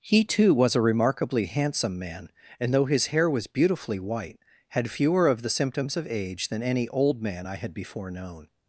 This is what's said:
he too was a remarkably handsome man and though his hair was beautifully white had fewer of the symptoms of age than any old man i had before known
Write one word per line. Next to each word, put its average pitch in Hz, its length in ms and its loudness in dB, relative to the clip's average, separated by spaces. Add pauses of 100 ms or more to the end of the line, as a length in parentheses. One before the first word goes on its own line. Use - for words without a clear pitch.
he 214 200 6
too 208 320 4
was 120 200 4
a 127 60 4
remarkably 113 640 2
handsome 110 540 -4
man 85 320 -12 (280)
and 123 140 0
though 139 120 4
his 135 220 0
hair 165 220 2
was 127 160 -2
beautifully 135 540 0
white 98 400 -6 (300)
had 120 200 -2
fewer 170 380 2
of 117 160 2
the 120 60 -4
symptoms 135 460 -2
of 160 120 -6
age 95 400 -6
than 110 160 -4
any 123 260 -2
old 135 320 0
man 90 260 -6
i 95 100 -6
had 98 180 -8
before 95 360 -10
known 90 400 -10 (180)